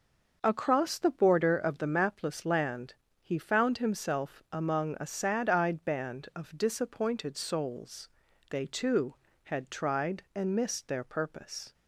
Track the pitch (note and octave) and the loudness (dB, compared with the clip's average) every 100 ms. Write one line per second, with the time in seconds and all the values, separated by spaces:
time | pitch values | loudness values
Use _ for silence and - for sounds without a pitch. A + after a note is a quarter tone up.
0 | _ _ _ _ A3 A3 - C4 E4 - | _ _ _ _ 0 0 2 2 2 2
1 | E4+ - F#3+ F3 E3 E3+ E3 C#3+ D3+ D#3+ | 0 6 6 8 6 4 0 -2 0 2
2 | G3 - D#3 - E3 E3 C#3+ B2 B2+ - | 0 0 -6 -4 0 2 2 -4 -10 -16
3 | _ _ _ E3+ - G#3+ B3 B3 A#3+ G3+ | _ _ _ -4 2 2 4 2 -2 -2
4 | - C#3 C#3+ - _ D#3+ D#3+ D#3 D#3 - | -2 -2 -4 -10 _ -4 0 0 -2 -6
5 | D3+ - G3 A3 A#3 F3+ E3+ E3+ - C#3+ | -8 -4 -2 0 2 2 2 0 -2 -2
6 | B2+ B2+ C#3+ - D#3 D3+ A3 - A#3+ - | -4 -8 -12 -14 -14 -2 -2 -2 -6 -2
7 | A3 A#3+ D3 C3+ - E3 C#3 A#2+ G#2+ - | -2 -2 -6 -8 -4 -2 -2 -6 -12 -16
8 | - _ _ _ _ C#3+ C3+ - B3+ A3+ | -16 _ _ _ _ -6 -6 -2 2 2
9 | B2+ - _ _ - C#3+ C3 - D3+ C#3 | 2 -6 _ _ -6 -6 -6 -4 -2 0
10 | D3+ F#3 _ - F#3+ G3+ A#3+ - - C3 | -2 -4 _ -4 -2 0 -2 -6 -4 -6
11 | B2 - D#3 - - - - _ | -4 -6 -6 -8 -14 -14 -14 _